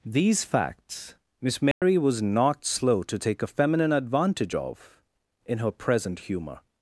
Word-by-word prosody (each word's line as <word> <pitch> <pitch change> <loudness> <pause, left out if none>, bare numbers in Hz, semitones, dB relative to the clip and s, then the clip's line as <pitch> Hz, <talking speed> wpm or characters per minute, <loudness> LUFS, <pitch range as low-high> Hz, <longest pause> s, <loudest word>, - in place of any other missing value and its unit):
These 170 - +3
facts - - -4 0.3
Miss 130 +1 -2
Mary 185 +6 +3
was 135 -8 +1
not 125 +8 +2
slow 125 -8 +2
to 105 - -5
take 105 0 -3
a - - -2
feminine 155 +2 +2
advantage 140 - 0
of, - - -8 0.4
in 120 -1 -4
her 110 -2 -2
present 100 -8 -2
humor. 85 -7 -8
130 Hz, 150 wpm, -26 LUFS, 110-150 Hz, 0.4 s, These